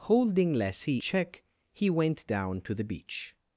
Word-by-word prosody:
Holding 205 Hz, -7 st, +5 dB
Lassie 115 Hz, +4 st, 0 dB
check 180 Hz, +5 st, -1 dB, 0.3 s
he 205 Hz, -2 st, +1 dB
went 160 Hz, -3 st, +1 dB
down 95 Hz, -4 st, -2 dB
to -, -, -4 dB
the 110 Hz, -, -3 dB
beach. 100 Hz, -8 st, -7 dB
155 Hz, 150 wpm, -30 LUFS, -, 0.3 s, Holding